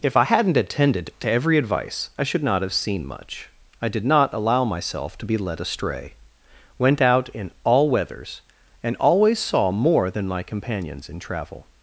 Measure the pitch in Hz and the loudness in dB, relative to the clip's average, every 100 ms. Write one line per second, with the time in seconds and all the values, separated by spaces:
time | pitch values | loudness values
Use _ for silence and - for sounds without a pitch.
0 | 139 123 131 220 202 135 98 - 143 98 | 4 2 4 4 4 2 0 2 2 2
1 | 82 _ 113 120 156 156 113 101 - - | -4 _ 0 0 2 0 2 -2 -4 -10
2 | - - 139 165 143 95 95 - - 98 | -12 -6 -4 -2 0 0 0 -4 -2 -4
3 | 67 58 - - - _ _ _ 117 110 | -6 -12 -14 -16 -18 _ _ _ -4 -2
4 | 117 156 139 110 107 127 123 87 - 76 | 2 4 4 0 0 2 0 -2 -6 -6
5 | 69 - 98 110 92 80 95 - 87 67 | -8 -8 -4 -2 -2 -4 -8 -6 -6 -6
6 | 71 - - _ _ - - - 127 143 | -10 -18 -20 _ _ -20 -20 0 2 4
7 | 127 127 127 - 95 _ 117 127 151 120 | 4 4 0 -10 -10 _ 2 2 4 0
8 | 85 - - - _ _ _ _ 120 - | -2 -8 -14 -18 _ _ _ _ -6 2
9 | 139 185 214 233 - 151 95 101 139 151 | 2 4 4 2 0 2 2 2 2 4
10 | 92 104 95 92 90 104 117 104 85 71 | 2 -2 -2 -4 -4 -8 -4 -4 -6 -10
11 | - 82 - 85 76 - - _ | -12 -12 -8 -8 -8 -12 -18 _